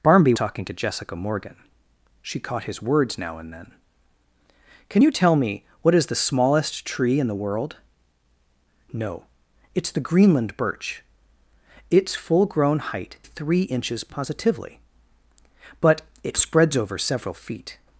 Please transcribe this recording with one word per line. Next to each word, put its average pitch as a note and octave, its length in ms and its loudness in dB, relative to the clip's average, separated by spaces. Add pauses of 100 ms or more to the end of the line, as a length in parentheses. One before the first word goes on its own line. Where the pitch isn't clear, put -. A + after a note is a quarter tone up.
Barmby D#3 300 6
talking A2 320 -2
to - 80 -8
Jessica G2+ 420 -8
Morgan. G2 400 -8 (680)
She - 180 -10
caught A#2 240 -8
his - 180 -10
words B2+ 380 0
now E2 180 -8
and D#2+ 160 -14
then. E2 200 -18 (1160)
'Can G#3 140 4
you D4 100 6
tell F3 240 4
me A2+ 300 -2 (160)
what E3+ 140 4
is E3 120 4
the B2 80 -6
smallest C#3 720 0
tree C3 340 0
in C3+ 80 0
the G2+ 160 -4
world? G#2+ 340 -6 (1160)
No, G#2+ 320 -8 (500)
it's - 160 -4
the C#3 160 -4
Greenland E3 480 4
birch. - 480 -6 (880)
Its F#3 240 2
full F3 300 2
grown D3+ 340 0
height - 420 -10
three E3+ 420 -2
inches B2 400 -4
positively! - 800 -4 (1000)
But D#3+ 220 4 (240)
it A#2+ 100 -6
spreads D#3+ 400 2
over G2+ 240 -2
several A#2+ 360 -4
feet. - 440 -14 (200)